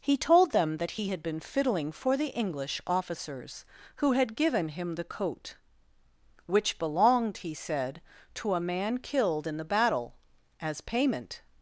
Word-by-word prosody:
He 280 -1 +3
told 340 +4 +7
them 155 - +2
that 170 +4 -4
he 210 -2 -3
had 185 -5 -4
been 160 -1 -4
fiddling 195 - -1
for 265 +8 0
the 300 +2 -1
English 170 - -3
officers, 170 -7 -4 0.3
who 285 -2 +2
had 255 -3 +2
given 240 - +2
him 170 +2 -5
the 170 +1 -5
coat - - -6 0.9
(which 210 +4 +2
belonged, 215 +8 +3
he 160 -3 -7
said, 140 0 -4 0.4
to 205 -4 -1
a 175 - +1
man 190 +8 -2
killed 195 - 0
in 155 -1 -4
the 160 - -5
battle) 205 - +1 0.5
as 155 -2 -5
payment. 235 - -1
180 Hz, 160 wpm, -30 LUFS, 160-245 Hz, 0.9 s, told